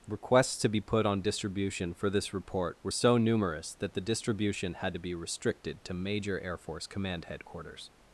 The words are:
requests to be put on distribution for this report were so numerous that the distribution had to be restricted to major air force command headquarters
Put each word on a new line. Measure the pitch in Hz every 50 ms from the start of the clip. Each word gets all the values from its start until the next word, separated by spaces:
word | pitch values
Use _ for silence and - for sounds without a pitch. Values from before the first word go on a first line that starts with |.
| -
requests | - 104 - - - 123 127 131 - -
to | - - 113
be | 104 107
put | - - - 110 104
on | 104 101 98
distribution | 95 107 - - - 104 92 101 98 98 - - 95 87 87
for | - - 101
this | 95 101 - - -
report | 95 - - - 95 87 82 - -
were | - 98
so | - - - 123 123
numerous | 120 113 113 113 110 101 87 78 73 - - -
that | - 104 92 -
the | 101
distribution | 92 101 113 - - - 107 95 107 101 95 - - 90 87
had | - - 95 87
to | 90
be | 85 90 87
restricted | 85 85 - - - - 120 - - - 82 73 - -
to | - 95
major | 90 92 98 104 104 95 101 95 85
air | - 92 85
force | - - - 78 76 -
command | - - 101 95 95 90 85 -
headquarters | - 85 - - - - - 78 76 - - - - - - - -